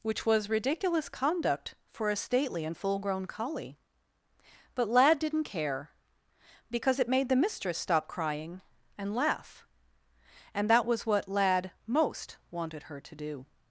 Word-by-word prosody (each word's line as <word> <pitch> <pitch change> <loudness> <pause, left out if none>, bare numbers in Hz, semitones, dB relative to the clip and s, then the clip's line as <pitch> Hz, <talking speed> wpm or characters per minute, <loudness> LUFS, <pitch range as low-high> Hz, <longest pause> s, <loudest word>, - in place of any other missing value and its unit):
Which 220 0 -2
was 220 -2 +3
ridiculous 300 - +1
conduct 300 +5 -1 0.2
for 215 -2 -2
a 210 - +1
stately 250 - 0
and 160 +2 -4
full 195 +1 -1
grown 190 -1 -2
collie. 225 +10 -6 1.0
But 245 -3 0
Lad 265 +7 +7
didn't 310 0 0
care, 150 - -4 0.8
because 245 +3 +1
it 250 -2 +2
made 260 0 +2
the 260 - +4
Mistress 255 - +1
stop 160 -3 +1
crying 160 +2 -4 0.4
and 200 0 -4
laugh. 285 +7 -1 0.9
And 205 +1 0
that 230 +1 +7
was 235 -1 0
what 205 -3 +1
Lad 190 -2 +2
most 285 +8 0
wanted 165 -3 -6
her 145 -3 -11
to 155 - -16
do. 150 -3 -8
215 Hz, 150 wpm, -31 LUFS, 175-260 Hz, 1.0 s, Lad